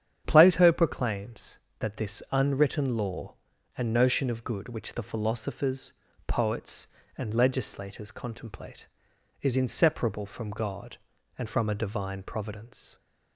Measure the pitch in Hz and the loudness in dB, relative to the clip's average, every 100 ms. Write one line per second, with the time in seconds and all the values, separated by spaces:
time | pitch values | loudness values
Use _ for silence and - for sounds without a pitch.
0 | _ _ - 151 180 175 180 160 165 - | _ _ 6 8 8 8 4 6 0 0
1 | 120 101 107 113 - - _ _ 110 - | -2 -2 -6 -12 -14 -16 _ _ -6 -2
2 | 104 - - 135 139 135 147 - 139 113 | -4 -4 -2 0 2 4 2 2 0 0
3 | 101 82 95 - _ _ _ - 120 117 | -2 -4 -8 -14 _ _ _ -4 0 4
4 | 127 - 131 117 - 104 95 117 - - | 4 4 0 -2 -4 -4 -4 -8 -6 -6
5 | 110 113 107 117 - - 139 131 - _ | -4 -2 0 0 -4 -2 -2 -2 -8 _
6 | _ _ - - 110 - - - - - | _ _ 0 2 2 -2 -4 -8 -8 -20
7 | _ - 113 113 131 127 - - 101 - | _ -8 -2 4 4 2 -2 -4 -8 -8
8 | 104 - 120 110 110 - 90 - - _ | -10 -8 -10 -8 -12 -10 -12 -14 -20 _
9 | _ _ _ _ 139 123 127 - 160 - | _ _ _ _ 0 2 2 4 4 4
10 | 117 104 101 - 107 101 107 95 120 - | -2 -2 -8 -8 -8 -4 -4 -6 -12 -16
11 | _ _ _ - 120 127 107 104 101 107 | _ _ _ -8 -4 0 0 0 -2 -2
12 | 95 98 95 110 107 104 113 - - - | -4 -6 -6 -6 -6 -10 -12 -10 -10 -14
13 | _ _ _ | _ _ _